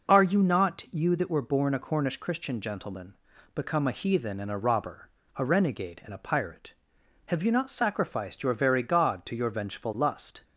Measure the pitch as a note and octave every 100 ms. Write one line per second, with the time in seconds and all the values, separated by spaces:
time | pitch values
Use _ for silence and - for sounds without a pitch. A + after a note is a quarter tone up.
0 | - G3 F#3+ G3+ F#3 F3+ F#3+ - - D3
1 | E3+ E3+ F3+ D#3 A#2+ C#3 C#3 C3+ - D#3
2 | C3+ - - E3+ - A#2+ G#2+ G2+ G#2 F#2+
3 | F2+ - _ - _ - - D#3 C#3 -
4 | F#3+ F#3 A2+ G2 G2+ G2+ A2+ A2+ F#2 -
5 | - _ _ - C3 F#3 F3 G#2+ F#2 F2
6 | - G2+ - D3 F#2+ - - _ _ _
7 | _ _ - E3 G3+ A#3+ C4+ - A3 -
8 | F3+ A#2 G2 - C3 A2+ C3+ B2+ A#2+ E3+
9 | D3 F#2+ - A#2 A#2+ G#2+ G#2 - A#2 G#2+
10 | C#3+ - - - _